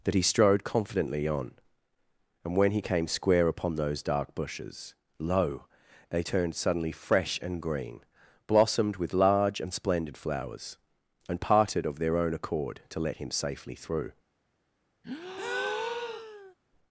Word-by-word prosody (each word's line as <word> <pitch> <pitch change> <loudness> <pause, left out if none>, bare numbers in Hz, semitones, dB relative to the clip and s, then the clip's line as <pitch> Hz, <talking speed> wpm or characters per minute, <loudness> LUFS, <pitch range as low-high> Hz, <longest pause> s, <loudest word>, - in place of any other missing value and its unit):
That - - 0
he 95 - +5
strode 100 +1 +6
confidently 75 -9 -1
on, 70 -5 -3 0.9
and 85 +2 -4
when 100 0 +6
he 105 0 0
came 85 -4 0
square 90 +1 +4
upon 80 +1 -2
those 75 -1 -2
dark 70 -2 -2
bushes, - - -8 0.2
lo! 85 -3 0 0.4
they 85 0 -1
turned 85 -1 -1
suddenly 85 -2 0
fresh - - +1
and 90 -1 -5
green, 75 -6 -5 0.5
blossomed 105 -1 +4
with 85 -1 -4
large 100 +2 +4
and 90 - -7
splendid 85 -7 -2
flowers, 70 -4 -6 0.5
and 85 0 -4
parted 105 -1 +4
of 75 0 -4
their 80 0 +1
own 85 -1 +1
accord 80 - -5
to - - -7
let 80 -1 -2
him - - -8
safely - - -4
through. - - -5
85 Hz, 135 wpm, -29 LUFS, 80-95 Hz, 0.9 s, strode